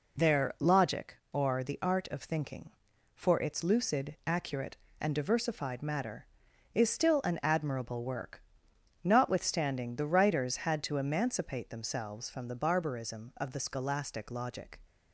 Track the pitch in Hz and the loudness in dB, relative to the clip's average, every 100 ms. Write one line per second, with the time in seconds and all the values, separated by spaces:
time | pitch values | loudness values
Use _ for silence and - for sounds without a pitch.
0 | _ - 160 147 131 - 143 190 180 - | _ 2 4 4 0 0 4 6 4 0
1 | - - _ 147 139 131 131 139 180 185 | -6 -20 _ 0 0 0 -2 -2 0 0
2 | - 143 - 160 143 - - _ _ _ | -2 -8 -2 -2 -2 -8 -14 _ _ _
3 | _ _ - 170 151 - 170 233 - 139 | _ _ 2 4 2 -2 2 2 2 -2
4 | 143 151 - 170 - 139 135 - - - | -4 -6 -2 -2 -2 -6 -6 -10 -20 -4
5 | 151 147 143 233 - - 139 123 151 151 | 0 0 2 0 0 -4 -6 -4 -4 -4
6 | 123 117 - _ _ _ _ - 226 - | -4 -10 -16 _ _ _ _ 2 2 4
7 | 320 302 175 170 156 156 147 135 120 120 | 4 4 0 0 2 2 0 -2 -4 -4
8 | 120 123 - - _ _ _ _ _ _ | -4 -6 -8 -16 _ _ _ _ _ _
9 | 170 226 - 185 - - 143 131 120 120 | 4 6 6 2 0 0 0 -2 -4 -4
10 | 147 180 208 165 127 - - 156 - 147 | 2 6 6 4 -2 -2 0 0 0 -2
11 | 139 156 240 - - 127 - 113 113 131 | 0 0 0 -2 -4 -6 -6 -8 -6 -4
12 | 107 107 123 - 120 123 156 180 160 123 | -6 -8 -8 -8 -6 -2 0 0 0 -4
13 | 113 113 117 - 139 135 - 135 135 143 | -8 -10 -12 -8 -6 -6 -6 -4 -2 -2
14 | 139 - - 120 123 - - - - _ | -4 -8 -6 -6 -6 -8 -14 -18 -20 _
15 | _ | _